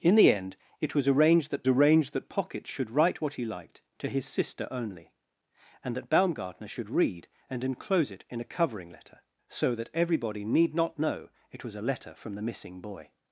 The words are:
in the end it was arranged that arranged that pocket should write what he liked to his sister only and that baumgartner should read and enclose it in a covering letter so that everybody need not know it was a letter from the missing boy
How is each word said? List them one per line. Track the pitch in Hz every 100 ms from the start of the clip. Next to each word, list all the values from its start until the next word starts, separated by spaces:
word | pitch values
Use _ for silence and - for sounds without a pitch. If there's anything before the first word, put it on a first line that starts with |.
in | 180
the | 214 165
end | 104 92 - _ _
it | 147
was | 151 131
arranged | 135 156 170 139
that | 139 131
arranged | 127 147 160 135
that | 131 -
pocket | - 175 110 -
should | - 113
write | 127 175 -
what | 147
he | -
liked | 113 90 85 - _ _
to | 135
his | 131 -
sister | - 151 - 110
only | 127 113 87 82 _ _ _ _ _ _ _
and | 131 120
that | 135
baumgartner | 160 190 127 92 - 107
should | - 104
read | 143 147 87 - _ _
and | 131
enclose | 131 131 - 190 131
it | 95 -
in | 120
a | 120
covering | - 165 107 85
letter | - - - _ _ _
so | - 143
that | 113 117
everybody | 170 170 160 117 104
need | 101 139 165
not | 151 165 -
know | 156 92 80 _ _
it | -
was | 120 101
a |
letter | 113 127 -
from | 80 113
the | 101
missing | 110 107 92 92
boy | 98 90 78 _ _